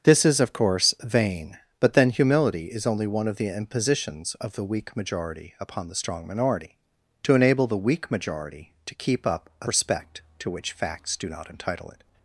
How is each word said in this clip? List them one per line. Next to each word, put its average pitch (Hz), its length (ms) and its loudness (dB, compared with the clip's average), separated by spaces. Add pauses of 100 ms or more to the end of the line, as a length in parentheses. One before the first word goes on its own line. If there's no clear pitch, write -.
This 156 220 8
is, 147 140 4
of 123 120 2
course, 95 500 2
vain. 98 580 -2 (200)
But 123 140 4
then 131 160 8
humility 123 640 2
is 110 160 -4
only 107 180 0
one 107 220 -2
of 104 100 -4
the 101 180 -4
impositions 104 880 -4
of 104 120 -8
the 107 100 -6
weak 107 340 -6
majority 85 640 -6
upon 92 300 -10
the 82 60 -14
strong 85 300 -6
minority, 104 520 -2 (440)
to 139 140 4
enable 127 320 6
the 110 100 0
weak 117 320 0
majority 76 640 -6 (140)
to - 80 -14
keep - 320 -2
up - 240 -4 (100)
a - 60 -6
respect - 560 -4 (160)
to - 140 -6
which 85 200 -8
facts - 440 -8
do 95 120 -8
not 80 220 -12
entitle 82 400 -8
it. - 140 -20 (200)